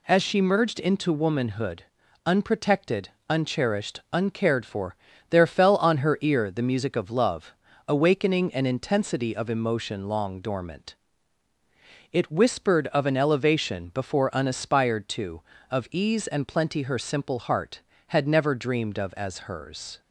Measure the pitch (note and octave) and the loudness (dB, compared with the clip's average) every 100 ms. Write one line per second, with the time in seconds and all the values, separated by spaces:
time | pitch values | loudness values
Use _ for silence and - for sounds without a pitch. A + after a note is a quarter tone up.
0 | - F#3+ - G3+ F#3 G3 A#3+ - F3+ G3 | 4 2 4 2 2 2 0 -2 0 0
1 | F3+ D3+ D#3+ D3 A#2+ G2+ G#2 E2+ - _ | 0 0 2 0 -2 -2 -6 -6 -16 _
2 | _ _ - G3 - A3 - G3 - G#2+ | _ _ 0 0 0 -2 2 0 0 -6
3 | - _ - D#3+ D#3 - B2 G#2 - - | -6 _ -2 -2 0 0 0 0 -6 -14
4 | _ E3 G3 - F#3 C3 - G#2+ F#2 - | _ -2 -2 2 2 2 -2 -6 -6 -10
5 | _ - _ E3+ E3 - F#3+ G#3 E3 D#3 | _ -20 _ 4 4 6 4 6 4 2
6 | D3+ C#3+ D3 C3+ G2+ F#2 B2 C3 C3 A#2+ | 0 0 2 0 0 -2 -2 0 -2 -4
7 | F#2+ A#2+ A2 E2 - _ _ - - D3 | -4 0 0 -2 -12 _ _ -16 -2 2
8 | E3+ F#3+ G3 F#3 F3+ C3 C3 B2+ - G3+ | 4 4 2 0 0 0 0 -2 0 -2
9 | G#3 D#3+ A#2 G2+ A2+ A2+ A2+ A#2 - G2+ | 0 -2 -2 -4 -4 -2 0 -2 -4 -8
10 | G2 G#2+ G2+ F#2+ G#2+ G2 F2 D2 - - | -4 -4 -4 -6 -6 -6 -8 -14 -18 -20
11 | _ _ _ _ _ _ _ _ - - | _ _ _ _ _ _ _ _ -20 -20
12 | _ E3 - D#3 A#3+ - - E3 C3+ C#3+ | _ -2 -2 2 2 2 2 2 2 0
13 | C#3 C3 D3 D3 D3+ D#3 - F#2 F2 C3 | 2 2 2 4 2 2 -2 -6 -6 -6
14 | - D3 C3 C3 C3+ B2+ - C#3 B2+ A2 | -2 0 0 0 -2 -4 0 2 2 -2
15 | - - F#2+ D#2+ _ - _ C3 A2 F3 | -4 -6 -6 -8 _ -20 _ -6 -4 -4
16 | G#3+ A3 - D3 C3+ E3+ D#3 D#3+ C3 B2 | -2 -2 -2 -6 -4 -2 -2 -4 -4 -4
17 | - D3 - B2 - A#2 D#2+ - _ _ | -4 -6 -4 -6 -2 -2 -2 -16 _ _
18 | _ D#3+ C#3+ D#3 D3+ B2+ A#2+ B2 A2 G#2 | _ 0 4 2 2 -2 -2 -2 -2 -4
19 | G2 G2+ G2+ - - E2+ C#2 D#2 - - | -6 -6 -8 -8 -10 -10 -10 -16 -16 -18
20 | _ | _